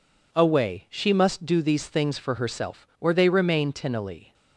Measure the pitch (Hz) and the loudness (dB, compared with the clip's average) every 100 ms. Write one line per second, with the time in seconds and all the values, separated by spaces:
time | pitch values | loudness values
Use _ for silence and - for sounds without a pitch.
0 | _ _ _ 160 165 151 110 90 _ - | _ _ _ 2 4 4 0 -6 _ -6
1 | 208 196 185 - 151 170 151 147 - 160 | -2 2 2 0 -2 0 0 -2 -2 -2
2 | 147 139 - 120 117 - 92 - _ _ | -2 -4 -6 -4 -6 -6 -10 -10 _ _
3 | 165 170 180 190 175 160 143 - 139 117 | 0 4 4 4 2 0 -2 -4 -4 -4
4 | 98 80 - _ _ | -6 -12 -18 _ _